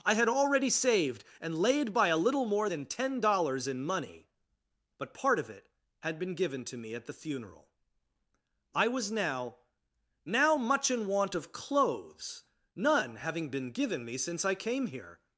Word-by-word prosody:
I 210 - +5
had 235 +1 +4
already 275 +2 +4
saved 215 - +3 0.2
and 165 0 -5
laid 255 +1 +3
by - - +5
a 160 -1 +3
little 255 - +2
more 210 -1 +1
than 160 -9 -4
ten 260 - -2
dollars 175 - +2
in 135 -1 -4
money, 145 - -5 0.7
but - - -10
part - - +3
of - - -5
it - - -17 0.3
had 160 0 -4
been 185 0 -4
given 150 -9 -2
to 125 - -7
me 115 -1 -9
at 120 0 -9
the - - -8
funeral. 125 - -9 1.1
I - - +4
was 235 -4 -2
now 130 - -2 0.7
now 300 +5 +5
much 275 +1 +2
in 235 -4 -1
want 200 0 0
of 175 - -5
clothes, 290 - -2 0.3
none 290 - +2
having 160 +5 -4
been 135 -2 -5
given 270 - -2
me 120 +2 -7
since 170 +6 -2
I 195 - +2
came 235 +7 -2
here. - - -12
195 Hz, 175 wpm, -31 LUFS, -, 1.1 s, I